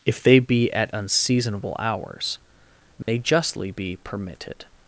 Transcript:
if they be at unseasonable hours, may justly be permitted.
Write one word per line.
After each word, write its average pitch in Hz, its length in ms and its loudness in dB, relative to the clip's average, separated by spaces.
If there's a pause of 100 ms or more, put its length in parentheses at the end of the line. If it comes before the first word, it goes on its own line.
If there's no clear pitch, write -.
if - 160 0
they 131 180 8
be 120 340 2
at 107 200 0
unseasonable 107 840 -2
hours, - 600 -6 (600)
may 117 180 -2
justly 120 580 0
be 92 280 -4
permitted. - 640 -10 (220)